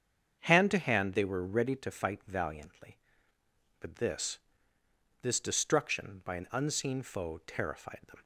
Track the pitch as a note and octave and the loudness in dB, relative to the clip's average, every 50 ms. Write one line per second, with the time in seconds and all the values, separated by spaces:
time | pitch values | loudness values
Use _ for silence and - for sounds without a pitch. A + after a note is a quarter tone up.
0 | _ _ _ _ _ _ _ _ - - E3 F3 G3 G3+ - F#3 D3 C3+ A#2 G2+ | _ _ _ _ _ _ _ _ 4 8 8 8 8 6 2 2 2 4 4 4
1 | G2 G2 F#2 A2 G2+ F#2+ F#2+ F#2 F2+ F#2 G2 A#2 A#2 C3 C3+ C3+ - - - - | 4 4 2 2 2 2 0 -2 -2 2 2 2 2 2 -2 -4 -6 -10 -4 -2
2 | - G2 G#2 - _ - F#2+ F#2 F2 D#2 D#2 D2+ D#2 F2 _ _ - - - _ | -2 -2 -2 -4 _ -6 -2 -2 -2 -2 -4 -8 -14 -18 _ _ -20 -20 -20 _
3 | _ _ _ _ _ _ _ _ _ _ _ _ _ _ _ _ - E2+ D#2+ - | _ _ _ _ _ _ _ _ _ _ _ _ _ _ _ _ -12 -12 -4 -2
4 | A#2 G#2 D2+ - - - - - _ _ _ _ _ _ _ _ _ _ _ _ | -2 -2 -2 -2 -4 -6 -6 -10 _ _ _ _ _ _ _ _ _ _ _ _
5 | _ _ _ _ - B2 A#2 - - G#2 - - - - D#3+ D3 - - - - | _ _ _ _ -4 -2 -2 -2 -2 0 0 0 2 4 2 2 2 0 -6 -6
6 | - - G2+ F#2+ - - F2+ F2 F2 - - B2+ C#3+ D3+ C#3+ - - C#3 C3 C3 | -6 -12 -16 -12 -8 -6 -6 -6 -6 -4 -2 -2 -2 0 -2 -2 -2 -2 -4 -4
7 | A#2 - - G2+ F2 E2 D#2+ D#2 _ - - - G#2 D#2 - - - - - - | -6 -6 -6 -4 -4 -4 -6 -8 _ -8 -4 -4 -4 -4 -4 -8 -10 -14 -14 -14
8 | - - - - _ | -16 -20 -20 -20 _